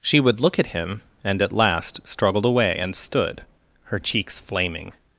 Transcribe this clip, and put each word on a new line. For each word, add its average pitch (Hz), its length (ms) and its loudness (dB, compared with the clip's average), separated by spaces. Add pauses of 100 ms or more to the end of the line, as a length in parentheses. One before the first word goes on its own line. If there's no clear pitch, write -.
She - 180 2
would 120 200 4
look 165 180 2
at 160 100 0
him 87 340 -6 (220)
and 98 180 0
at 98 120 0
last 98 500 0
struggled 101 420 2
away 120 320 2
and 92 180 -6
stood, - 460 -4 (420)
her 101 160 -4
cheeks - 400 -4
flaming. 85 520 -6 (260)